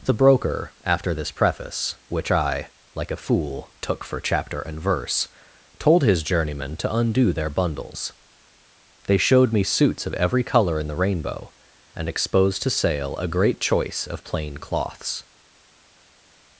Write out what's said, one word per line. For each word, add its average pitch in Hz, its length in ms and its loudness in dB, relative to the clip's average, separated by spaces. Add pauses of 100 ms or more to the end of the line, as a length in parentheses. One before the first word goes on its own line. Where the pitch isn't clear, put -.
The 127 120 0
broker, 104 580 4 (100)
after 87 300 0
this 76 180 -4
preface, - 640 -2 (100)
which 85 240 -2
I, 71 380 0 (260)
like 78 160 -4
a 80 60 -2
fool, 76 520 -2 (120)
took - 220 -4
for - 160 -6
chapter 73 400 -2
and 78 200 -8
verse, 80 480 -2 (500)
told 160 260 4
his 92 200 4
journeymen 76 540 -2
to - 180 -4
undo 117 360 2
their 78 200 -2
bundles. 73 640 -4 (880)
They 101 140 2
showed 127 360 6
me 107 80 4
suits - 460 0
of 82 80 -4
every 92 260 0
colour 95 380 2
in 76 80 -2
the 76 80 -4
rainbow, 82 580 -2 (420)
and 85 140 -4
exposed 95 540 0
to 131 80 0
sale 71 460 -2
a 87 100 -4
great 92 320 2
choice - 480 -2
of 82 160 -10
plain 76 340 -6
cloths. - 680 -6 (1300)